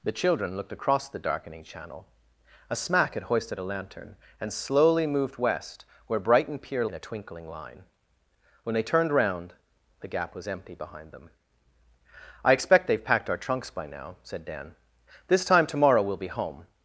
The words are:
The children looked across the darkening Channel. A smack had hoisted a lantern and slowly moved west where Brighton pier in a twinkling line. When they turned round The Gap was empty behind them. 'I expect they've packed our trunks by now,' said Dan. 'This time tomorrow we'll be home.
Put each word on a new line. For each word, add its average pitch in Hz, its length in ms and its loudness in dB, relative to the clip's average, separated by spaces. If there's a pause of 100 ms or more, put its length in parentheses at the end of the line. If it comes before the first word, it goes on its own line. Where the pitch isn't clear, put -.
The - 80 -2
children 104 460 0
looked 98 140 -8
across 139 380 -2
the 95 100 -10
darkening 80 440 -6
Channel. 80 440 -16 (640)
A 120 60 -4
smack 175 380 0
had 95 100 -6
hoisted 113 360 -2
a 95 40 -8
lantern 95 520 -10 (240)
and 107 120 -6
slowly 160 540 4
moved 139 320 -2
west - 480 -2 (220)
where 110 120 0
Brighton 135 380 4
pier 123 280 -4
in 98 100 -4
a 82 60 -10
twinkling 85 480 -12
line. 78 320 -12 (840)
When 113 100 -2
they 113 100 0
turned 165 280 2
round 95 420 0 (480)
The - 60 -12
Gap 87 280 -6
was 92 100 -10
empty 92 300 -10
behind 78 340 -14
them. 73 200 -20 (1120)
'I 127 80 8
expect 175 340 6
they've 110 180 0
packed 117 240 2
our 90 100 -2
trunks - 340 -4
by 78 160 -8
now,' 71 340 -14
said 85 220 -12
Dan. 76 320 -12 (500)
'This 185 180 2
time 170 220 6
tomorrow 143 340 4
we'll 98 240 -4
be 90 40 -8
home. 82 400 -8 (180)